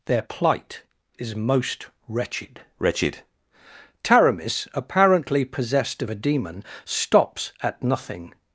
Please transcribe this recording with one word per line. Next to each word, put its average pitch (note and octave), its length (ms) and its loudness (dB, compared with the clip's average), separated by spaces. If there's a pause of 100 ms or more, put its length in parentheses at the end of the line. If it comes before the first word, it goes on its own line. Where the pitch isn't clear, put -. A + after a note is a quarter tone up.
'Their A#2+ 180 0
plight - 600 -4 (340)
is A2+ 180 -8
most B2+ 520 -2 (200)
wretched - 540 -8 (180)
wretched. E2+ 400 0 (840)
Taramis, A#2+ 720 4
apparently E3+ 680 2
possessed B2+ 600 -2
of A2 80 -6
a G#2+ 60 -4
demon, A2 460 -2 (220)
stops - 760 2
at - 200 -6
nothing. F2+ 520 -4 (220)